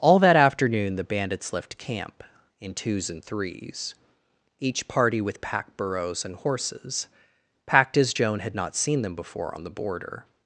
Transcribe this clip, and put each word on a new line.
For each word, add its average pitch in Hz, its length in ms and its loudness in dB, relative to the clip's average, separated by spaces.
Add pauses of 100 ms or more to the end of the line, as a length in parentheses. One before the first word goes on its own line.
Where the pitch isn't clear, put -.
All 165 160 8
that 185 180 8
afternoon 113 600 4
the 92 80 -2
bandits 98 500 -4
left - 240 -8
camp 92 460 -10 (360)
in 95 140 -12
twos 101 340 -4
and 82 160 -10
threes, - 720 -8 (640)
each 131 280 -4
party 117 340 2
with 101 200 -4
pack - 360 -8
burros 92 480 -4
and 92 120 -12
horses, - 720 -6 (600)
packed 135 300 6
as 131 180 2
Joan 107 260 0
had 101 160 -6
not 87 220 -6
seen 147 260 0
them 92 140 -4
before - 400 -8
on 80 80 -12
the 85 80 -10
border. - 560 -8 (180)